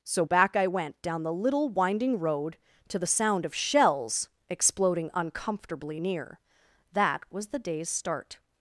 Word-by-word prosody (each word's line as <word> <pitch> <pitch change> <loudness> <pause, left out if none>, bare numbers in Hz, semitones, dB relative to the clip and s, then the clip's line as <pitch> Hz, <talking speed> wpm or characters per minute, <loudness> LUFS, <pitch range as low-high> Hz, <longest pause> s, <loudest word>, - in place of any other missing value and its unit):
So 175 -3 +1
back 180 +5 +5
I 190 -2 +4
went 180 -5 -4
down 165 -2 -4
the 160 0 -3
little 275 - +1
winding 215 +5 +1
road 155 -1 -2 0.3
to 200 - -3
the 180 - -3
sound 205 -2 +3
of 160 - -6
shells 145 - +3 0.2
exploding 180 -2 +3
uncomfortably 165 -3 -6
near, 175 -3 -5 0.5
that 205 0 +2
was 200 +4 -8
the 285 - -5
day's 165 -6 -5
start. - - -4
180 Hz, 155 wpm, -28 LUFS, 165-205 Hz, 0.5 s, back